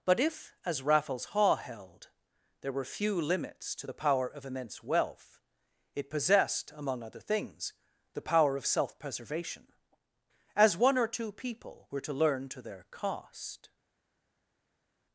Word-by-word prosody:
But 180 +3 +5
if, 315 +5 0
as 160 -7 -1
Raffles 150 -3 +3
Haw 210 -1 +4
held, 95 -6 -12 0.5
there 135 - -4
were 135 0 -2
few 205 +5 -1
limits 175 +4 -2
to - - -8
the - - -7
power 135 -4 +2
of 145 +1 -13
immense 130 -4 -7
wealth, - - -1 0.5
it 140 -1 -5
possessed, 180 +7 +4
among 135 -5 -3
other 110 - -11
things, 215 0 -2 0.4
the - - -6
power 155 -4 +5
of 140 - -5
self - - +2
preservation, 165 +3 -6 0.9
as 210 -3 +8
one 255 +6 +6
or 235 -2 +3
two 230 -2 -4
people 235 +2 -9
were 140 - -3
to 150 - -4
learn 135 -2 +2
to 130 - -8
their 95 -5 -12
cost. - - -6
150 Hz, 145 wpm, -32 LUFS, 135-205 Hz, 0.9 s, as